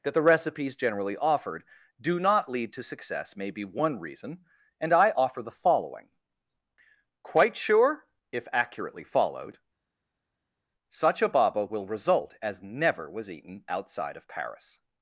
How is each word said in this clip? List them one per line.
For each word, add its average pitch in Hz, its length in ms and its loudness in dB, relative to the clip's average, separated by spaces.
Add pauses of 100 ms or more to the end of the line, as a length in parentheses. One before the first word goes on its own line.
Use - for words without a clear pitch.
That 143 120 -4
the 160 80 4
recipes 151 540 4
generally 101 420 -2
offered 135 460 -2 (360)
do 170 200 -2
not 196 300 2
lead 120 240 -4
to 123 100 -10
success - 520 -8
may 101 140 -6
be 101 160 -8
one 120 340 -4
reason, 82 460 -14 (340)
and 160 140 0
I 196 180 6
offer 127 300 0
the 113 100 -10
following, 76 580 0 (1120)
quite 214 360 4
sure, 240 480 4 (260)
if 120 220 -6
accurately 104 500 -4
followed, 82 540 -2 (1300)
such 170 340 0
a 214 60 2
baba 104 360 4
will 101 220 -6
result 110 520 0
as 101 220 -8
never 101 480 -2
was 101 220 -10
eaten 90 380 -14
outside 87 480 -6
of - 120 -20
Paris. - 520 -12 (220)